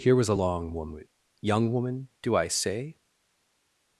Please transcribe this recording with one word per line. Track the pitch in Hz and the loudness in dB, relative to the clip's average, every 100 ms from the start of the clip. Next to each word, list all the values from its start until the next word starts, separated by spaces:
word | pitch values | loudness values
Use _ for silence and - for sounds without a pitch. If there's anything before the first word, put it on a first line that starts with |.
Here | 127 | 6
was | 127 107 | 4 4
a | |
long | 98 90 87 82 | 2 2 0 -6
woman | 82 76 78 - _ _ _ | -8 -10 -12 -18 _ _ _
young | 101 104 113 | 0 0 2
woman | 123 123 131 135 _ | -2 -4 -6 -12 _
do | 123 | 0
I | 101 85 | 0 0
say? | - 101 104 147 - _ _ _ _ _ _ _ _ _ | -2 -4 -6 -10 -16 _ _ _ _ _ _ _ _ _